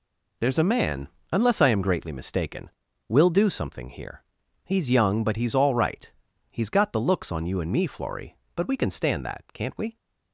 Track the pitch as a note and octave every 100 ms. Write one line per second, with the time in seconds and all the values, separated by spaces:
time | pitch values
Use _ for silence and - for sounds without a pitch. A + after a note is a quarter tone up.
0 | _ _ _ _ A#2+ C3 F3 B3 E2+ C#2
1 | - _ _ F3+ B3 - C#3 G#2 F#2+ F2
2 | E2 C2+ - F#2 E2 - G1+ _ _ _
3 | _ A#2 F3+ E3+ G#3+ - D#2 - B1 -
4 | G#1 G1+ _ _ _ _ _ F#3+ C3 B2
5 | G#2 G#2+ A2 G#2 A#2+ C3+ C#3 A#2+ G2 -
6 | - _ _ _ _ - A2 G3 G#3 A2
7 | B2+ F#3 - E2 E2+ F#2+ E2 A#2+ F#3+ -
8 | A1 G1+ A1 _ _ - F3 C4+ G#2 -
9 | D#3 E2+ A#1+ - _ - A#2+ - A3+ _
10 | _ _ _